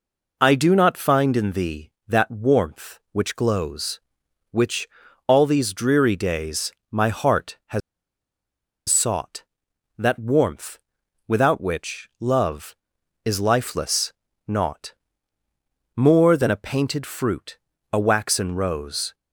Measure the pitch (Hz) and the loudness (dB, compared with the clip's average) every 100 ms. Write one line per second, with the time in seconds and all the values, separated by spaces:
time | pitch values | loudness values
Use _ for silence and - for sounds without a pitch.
0 | _ _ _ _ 131 139 160 190 180 - | _ _ _ _ 4 4 4 4 4 2
1 | - 139 139 120 104 95 87 76 78 _ | 2 2 2 2 0 -2 -4 -6 -14 _
2 | - 110 113 110 117 135 82 - - - | 0 0 0 -2 2 2 2 -8 -20 -20
3 | _ 101 98 - 117 101 76 76 - - | _ -4 -4 0 0 0 -2 -6 -10 -10
4 | _ _ _ _ _ 107 120 - - _ | _ _ _ _ _ -2 -2 -2 -10 _
5 | - _ - 135 147 147 113 95 120 143 | -20 _ 2 4 4 2 0 -4 0 2
6 | 131 92 98 80 78 76 - _ _ 107 | 2 0 -2 -4 -6 -8 -10 _ _ -2
7 | 110 110 143 101 - - _ 107 _ _ | -2 0 0 0 -2 -20 _ -8 _ _
8 | _ _ _ _ _ _ _ _ - - | _ _ _ _ _ _ _ _ -2 -2
9 | 123 90 - - _ _ _ _ _ - | 0 -4 -6 -16 _ _ _ _ _ -4
10 | 113 127 113 143 110 71 - - _ _ | -2 -2 0 2 2 -4 -16 -20 _ _
11 | _ _ - 110 139 165 90 80 - - | _ _ -4 0 2 0 -4 -6 -8 -14
12 | - _ 117 131 92 76 - _ _ _ | -18 _ -2 0 0 -4 -16 _ _ _
13 | _ _ 113 98 104 123 - 87 73 - | _ _ -6 -2 0 0 0 -8 -4 -4
14 | - _ _ _ - 104 85 - - _ | -4 _ _ _ -6 -2 -2 -6 -20 _
15 | _ _ _ _ _ _ _ _ _ - | _ _ _ _ _ _ _ _ _ 2
16 | 135 160 170 165 117 104 - 135 139 147 | 4 6 6 4 2 -2 -2 -2 -2 -4
17 | 135 - 123 80 - - _ _ _ 107 | -10 -4 -4 -4 -10 -20 _ _ _ -2
18 | 104 107 - - 92 90 95 78 73 76 | 2 0 0 -4 -4 -2 -4 -4 -8 -10
19 | - _ _ | -10 _ _